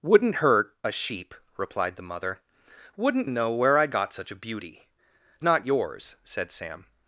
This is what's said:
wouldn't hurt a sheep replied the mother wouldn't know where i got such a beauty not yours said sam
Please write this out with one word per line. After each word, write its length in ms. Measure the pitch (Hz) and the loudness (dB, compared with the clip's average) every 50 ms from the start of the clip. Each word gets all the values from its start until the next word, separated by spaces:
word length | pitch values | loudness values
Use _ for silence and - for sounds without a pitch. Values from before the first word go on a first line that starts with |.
| - | 4
wouldn't 320 | 196 226 208 240 233 196 | 8 6 6 6 6 0
hurt 380 | - 156 143 117 104 107 - _ _ - | 2 4 6 6 6 4 0 _ _ -6
a 80 | 110 | -6
sheep 440 | - - - - 113 92 85 _ - - _ _ _ | -4 -4 -6 -6 -6 -8 -10 _ -20 -20 _ _ _
replied 380 | - 98 - - 104 90 90 87 | -8 -8 -4 -2 -2 -2 -2 -4
the 60 | - | -8
mother 380 | 92 90 87 87 - 92 95 - _ _ _ _ _ _ - - - - _ | -12 -10 -10 -6 -6 -6 -6 -8 _ _ _ _ _ _ -20 -20 -20 -20 _
wouldn't 340 | - 220 277 247 190 - | -2 -2 0 0 0 -2
know 240 | 139 123 120 117 113 | -2 -2 -2 0 0
where 260 | 117 120 123 135 143 | 0 2 4 4 4
i 100 | 151 151 | 4 2
got 260 | 147 127 104 98 - | 2 0 -4 -4 -4
such 180 | - - 92 - | -6 -14 -12 -14
a 40 | 104 | -14
beauty 520 | 95 110 113 113 104 92 82 - - _ _ _ _ _ _ _ _ _ _ _ _ 151 | -14 -12 -10 -10 -10 -12 -14 -18 -20 _ _ _ _ _ _ _ _ _ _ _ _ 0
not 220 | 170 165 147 98 | 2 2 2 2
yours 500 | 127 139 127 98 78 57 50 - - - _ _ | 0 0 0 0 -4 -6 -12 -16 -16 -18 _ _
said 280 | - - 104 90 - | -8 -6 -6 -6 -6
sam 340 | - - 87 80 80 85 - _ _ _ _ | -8 -12 -12 -12 -12 -14 -18 _ _ _ _